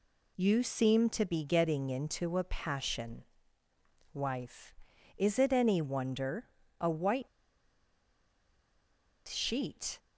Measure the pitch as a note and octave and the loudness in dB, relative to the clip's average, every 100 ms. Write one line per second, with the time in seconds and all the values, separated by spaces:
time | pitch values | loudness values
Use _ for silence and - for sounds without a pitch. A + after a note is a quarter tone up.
0 | _ _ _ - F#3+ A3 A#3+ - A3 A3 | _ _ _ -2 2 2 0 2 4 6
1 | A3+ - G3+ D#3+ C#3+ E3+ E3 D3 C3+ C3 | 2 0 -2 -2 2 2 4 0 0 -2
2 | D3+ - E3+ F3+ F3+ - E3 C#3 - - | -4 -4 -2 -2 -2 -4 -2 -4 -4 -6
3 | A#2 A#2 - _ _ _ _ _ _ _ | -6 -10 -16 _ _ _ _ _ _ _
4 | - C#3+ C#3 B2+ B2 - - - - _ | -14 -6 -4 -4 -8 -16 -20 -20 -20 _
5 | - - G3+ G3+ C4 B3+ A#3 F#3 C#3+ C3+ | -20 0 0 4 4 4 4 2 0 -2
6 | C3 B2+ C3+ F3+ - _ _ _ E3+ D#3+ | -2 -2 -4 -4 -10 _ _ _ -2 0
7 | F#3 C4 - _ _ _ _ _ _ _ | 0 -2 -6 _ _ _ _ _ _ _
8 | _ _ _ _ _ _ _ _ _ _ | _ _ _ _ _ _ _ _ _ _
9 | _ _ - - - B3+ F#3+ - - - | _ _ -12 -6 -2 -2 -4 -6 -12 -12
10 | _ | _